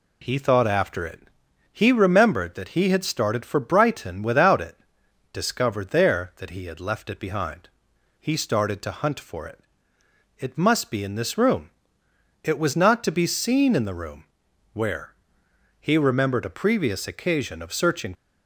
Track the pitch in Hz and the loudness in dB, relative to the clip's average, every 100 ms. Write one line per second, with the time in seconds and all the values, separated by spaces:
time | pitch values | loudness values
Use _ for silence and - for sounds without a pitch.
0 | _ _ - 135 135 127 113 101 92 - | _ _ -6 -2 4 4 4 0 -2 -4
1 | 85 - _ _ _ _ _ - 226 247 | -8 -10 _ _ _ _ _ 2 4 6
2 | 190 185 233 113 85 - 95 165 190 190 | 6 6 6 2 -4 -8 -6 0 2 0
3 | 185 - 107 117 - 151 117 180 233 - | -2 -2 0 -2 -2 -4 2 4 4 2
4 | 92 92 110 120 185 143 82 _ _ _ | -10 -6 0 4 4 4 -2 _ _ _
5 | _ _ _ - - - 123 104 95 156 | _ _ _ -8 -8 -2 -2 -2 -2 2
6 | 180 90 90 _ 92 90 87 82 92 110 | 2 2 -4 _ -14 -12 -12 -10 -6 -6
7 | - 98 101 101 85 76 _ _ _ _ | -8 -10 -8 -6 -6 -8 _ _ _ _
8 | _ _ - 156 - 110 104 98 104 95 | _ _ -6 -4 -2 0 0 -4 -8 -4
9 | 151 139 - 82 78 - _ _ _ _ | -4 -6 -10 -12 -12 -18 _ _ _ _
10 | _ _ _ _ 131 - 196 233 - 107 | _ _ _ _ -10 -2 0 0 -2 -6
11 | 98 104 113 - 247 117 76 _ _ _ | -6 -6 -6 0 0 0 -6 _ _ _
12 | _ _ _ _ - 143 151 165 196 233 | _ _ _ _ -4 -2 0 4 4 4
13 | 208 170 170 - - 262 277 175 104 87 | 0 0 -2 -2 0 2 4 2 0 -6
14 | 80 73 - _ _ _ _ 104 110 76 | -10 -12 -20 _ _ _ _ -4 -4 -4
15 | - _ _ _ _ _ _ _ - 156 | -10 _ _ _ _ _ _ _ 0 2
16 | 139 127 135 123 95 - 202 226 143 95 | 4 2 2 0 -4 -2 0 0 -2 -4
17 | - - 180 160 117 82 82 - 175 165 | -8 -6 -4 -2 -4 -10 -10 -2 -2 -2
18 | 101 87 _ _ | -10 -12 _ _